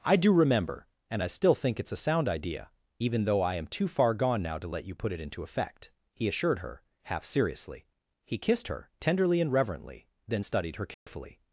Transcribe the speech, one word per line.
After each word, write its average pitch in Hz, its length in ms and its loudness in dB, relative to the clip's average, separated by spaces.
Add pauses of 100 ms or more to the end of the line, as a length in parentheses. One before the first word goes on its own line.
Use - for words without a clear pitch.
"I 180 120 6
do 196 180 6
remember, 120 540 4 (240)
and 110 100 -2
I 87 60 0
still 175 260 4
think 123 260 0
it's - 120 -4
a 107 60 -2
sound 156 300 0
idea, 80 440 -4 (260)
even 117 280 0
though 101 160 4
I 90 140 0
am 80 120 -4
too - 200 -4
far 120 280 2
gone 120 260 0
now 80 160 -4
to 78 100 -8
let 82 180 -6
you 92 100 -8
put 107 160 -4
it 85 80 -6
into 80 240 -8
effect," - 480 -8 (240)
he 113 120 -2
assured 117 320 0
her, 64 220 -12 (220)
half 80 200 -6
seriously. 76 600 -2 (400)
He 113 140 -6
kissed - 280 0
her, - 220 -8 (100)
tenderly 175 420 2
and 156 100 0
reverently, 71 560 -2 (200)
then 107 160 -2
studied 85 360 -2
her 98 100 -6
carefully. - 540 -16 (120)